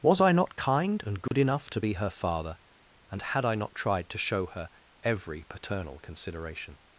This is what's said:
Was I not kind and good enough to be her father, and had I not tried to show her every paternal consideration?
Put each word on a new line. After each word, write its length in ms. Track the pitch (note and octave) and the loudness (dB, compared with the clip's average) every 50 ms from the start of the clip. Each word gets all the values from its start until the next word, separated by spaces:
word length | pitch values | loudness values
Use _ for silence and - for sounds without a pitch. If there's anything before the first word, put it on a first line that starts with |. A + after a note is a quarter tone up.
| - | 8
Was 160 | D3 F#3+ F#3 | 6 6 8
I 120 | F#3+ F#3+ | 8 6
not 260 | F3 F3 - - - | 6 6 4 2 -2
kind 480 | - - C3+ C3 C#3+ F3 G3 G#3 G#3 - | -4 0 2 2 2 2 0 -2 -2 -2
and 160 | G#2+ G2+ G2 | -4 -6 -4
good 160 | - - B2 | -4 0 2
enough 340 | C3+ C#3 C3 C3+ C#3+ - - | 4 4 4 2 -2 -4 -4
to 120 | - A2 | -4 -2
be 160 | - G#2+ G2+ | 0 0 0
her 160 | F2 G#2 G2 | 0 -2 -4
father, 460 | - - - F2 E2+ D#2+ D#2+ D#2+ D#2+ - _ _ _ _ _ _ _ _ _ _ | -2 -2 -2 0 0 0 -4 -6 -10 -12 _ _ _ _ _ _ _ _ _ _
and 100 | G2 G2 | -10 -8
had 220 | - - - C#3 B2+ | -6 -2 -2 0 2
I 100 | A#2 A2 | 2 0
not 220 | G#2+ G#2 - - | 0 -2 -4 -6
tried 320 | - - A2 G2 F2+ E2+ - | -2 0 2 2 2 0 -4
to 100 | - G2 | -6 -4
show 280 | - - A2+ G2 F#2 | -2 0 0 0 -2
her 220 | F2 - F2+ E2 - - - _ _ _ _ - | -4 -6 -10 -12 -12 -14 -20 _ _ _ _ -2
every 400 | A#2 A2+ G2 - E2+ D2+ D#2+ D#2+ _ | -2 -2 -2 -4 -8 -10 -10 -10 _
paternal 520 | - G2+ - - G2+ G2 F2+ D2+ C2+ C#2+ | -14 -12 -8 -6 -6 -6 -6 -8 -12 -14
consideration? 800 | - - D#2+ - - - E2 E2 E2 D#2+ D#2 - - - - - _ _ _ | -14 -10 -6 -6 -6 -6 -6 -8 -8 -8 -10 -12 -14 -14 -16 -20 _ _ _